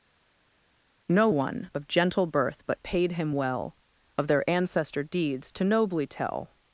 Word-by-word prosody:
No 210 +6 +6
one 145 +2 0
of 145 +1 -6
gentle 180 +3 +3
birth 145 -3 -1
but - - -3
paid 180 -2 0
him 160 -4 -2
well, 130 -3 -2 0.4
Of 145 - 0
their 145 -1 +3
ancestor' 170 -5 0
deeds 150 -5 -3
to 190 - -2
nobly 195 -7 +2
tell. - - -6
165 Hz, 140 wpm, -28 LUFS, 145-180 Hz, 0.4 s, No